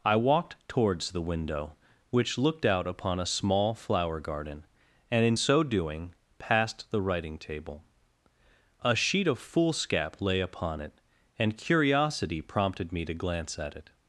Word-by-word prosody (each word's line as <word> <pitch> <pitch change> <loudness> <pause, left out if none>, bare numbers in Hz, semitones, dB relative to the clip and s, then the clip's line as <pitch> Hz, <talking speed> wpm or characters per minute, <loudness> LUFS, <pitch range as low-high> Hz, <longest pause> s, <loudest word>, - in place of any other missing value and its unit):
I 105 - +5
walked 145 +10 +3
towards 100 - +1
the 90 - -4
window, 80 -3 -5 0.3
which 120 0 +1
looked 155 +5 +1
out 90 -2 +3
upon 90 0 -3
a 90 - -2
small 100 +4 +2
flower 85 -7 -2
garden, 75 0 -8 0.5
and 115 -1 +4
in 115 0 +4
so 140 +7 +5
doing, 85 - -3 0.2
passed 110 0 +1
the 110 -2 0
writing 85 -5 -3
table. 75 0 -11 1.0
A 120 -2 +3
sheet 190 +7 +3
of - - +2
foolscap 165 -10 0
lay 95 -1 +2
upon 90 -4 -4
it, 75 0 -11 0.4
and 110 -1 0
curiosity 145 - +2
prompted 95 0 -2
me 85 -2 -3
to 85 - -5
glance 85 -2 -4
at 75 -2 -7
it. - - -17
95 Hz, 155 wpm, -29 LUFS, 80-115 Hz, 1.0 s, I